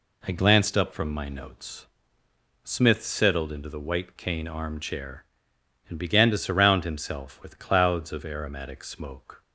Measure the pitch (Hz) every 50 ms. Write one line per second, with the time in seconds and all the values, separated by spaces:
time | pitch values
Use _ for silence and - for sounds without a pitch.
0 | _ _ _ _ - - 90 82 92 101 107 107 95 - - 104 90 - - -
1 | 82 78 76 73 71 71 69 67 - - - _ - - - - - _ _ _
2 | _ _ _ _ _ _ _ _ _ _ _ _ _ - - - 127 120 107 -
3 | - - - - 110 101 85 85 80 76 76 73 71 76 76 76 73 78 87 90
4 | 92 - _ - - 95 87 80 78 82 78 80 80 78 78 76 - - 78 71
5 | 69 67 65 67 _ _ _ _ _ _ _ _ _ _ _ _ _ _ 87 78
6 | 87 82 - 104 113 117 107 98 - - 90 92 101 101 98 92 82 87 80 73
7 | - - 78 71 67 67 - _ - - - _ - - 98 92 90 90 87 85
8 | 78 - 78 76 78 78 76 76 76 73 71 69 69 69 67 - - - - -
9 | 76 71 67 65 _ - - - _ _